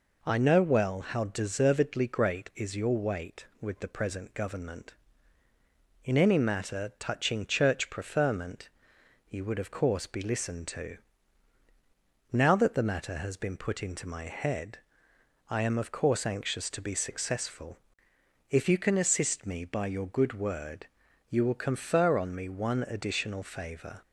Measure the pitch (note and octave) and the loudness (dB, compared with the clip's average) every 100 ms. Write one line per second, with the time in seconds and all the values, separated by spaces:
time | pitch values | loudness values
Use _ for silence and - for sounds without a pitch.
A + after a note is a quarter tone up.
0 | _ _ - A2+ C3 F3 F3 B2 G2+ F#2+ | _ _ -2 4 6 6 8 4 4 -2
1 | - A#2+ G#2 G#2+ G#2 - C3+ C#3+ C#3+ B2+ | -4 -2 -2 -2 -4 4 4 6 2 2
2 | B2 - G#2+ F2+ - - G2+ G2+ A2+ A#2 | -2 2 2 0 -10 -8 -6 -2 0 2
3 | G#2 F#2 E2+ - - _ G#2+ G2 F#2+ - | 0 -2 -6 -14 -20 _ -8 -6 -8 -4
4 | G#2 F#2 F#2+ - G2+ F#2+ E2+ E2+ - _ | -4 -4 -10 -6 -6 -6 -8 -12 -16 _
5 | _ _ _ _ _ _ _ _ _ _ | _ _ _ _ _ _ _ _ _ _
6 | - C3 G3 F3 A2+ G2 G2 G2 G#2 _ | 0 4 6 6 4 0 -4 -6 -6 _
7 | - A2 - A2+ F#2+ - C#3 C3 - - | -8 -4 -2 -2 -2 4 4 4 -4 -6
8 | - - D3 G2 F2 - - _ _ _ | -4 2 2 0 -4 -10 -18 _ _ _
9 | _ _ _ G2 G2+ G2+ F#2+ - C#3+ F#2+ | _ _ _ -8 -4 -4 -6 0 2 2
10 | - G2+ G2+ A#2+ - E2+ E2 E2 E2 E2+ | -4 -6 -2 -2 -2 -6 -8 -8 -10 -12
11 | _ _ _ _ _ _ _ _ _ _ | _ _ _ _ _ _ _ _ _ _
12 | _ _ _ A#2+ C#3+ G3 A3+ - A2 F2+ | _ _ _ 4 6 6 4 2 0 -2
13 | - E2+ F#2+ F#2+ G2+ F#2 - - G2 F2+ | -4 -6 -6 -6 -6 -4 -6 -4 -6 -8
14 | F2+ E2 E2 - D3 G2 F2+ - _ _ | -8 -10 -10 -4 -2 -2 -8 -16 _ _
15 | _ _ _ _ _ A2 A2+ A#2 A2+ - | _ _ _ _ _ 0 0 0 -2 2
16 | D#3 A#2+ A2+ G2 - - - - G2+ F#2 | 2 2 -2 -4 -4 -6 -6 -6 -4 -4
17 | - - - A#2+ - - D#2+ - _ _ | -4 -6 -4 -4 -4 -10 -16 -16 _ _
18 | _ _ _ _ _ C3+ - F3+ G3+ F#3+ | _ _ _ _ _ 2 4 4 4 2
19 | F3 - D3+ - G#2 F2 F2 A2 G2+ F#2+ | 2 2 0 -2 -6 -6 -4 -2 -2 -2
20 | F#2+ C3 C3+ G#2+ G2+ E2 D2+ D#2 - _ | -2 2 2 2 -4 -4 -8 -12 -18 _
21 | _ _ _ A#2 A#2+ B2 - B2+ - E3 | _ _ _ 2 2 0 -2 -4 2 4
22 | F3 B2+ F#2 F2+ F#2 F#2+ A2 B2 B2 A2+ | 4 2 0 -6 -8 -4 -2 -2 -2 -4
23 | G#2+ - G#2+ G2 - - E2+ E2 D#2+ G2 | -2 -2 -4 -6 -8 -10 -10 -10 -12 -16
24 | _ | _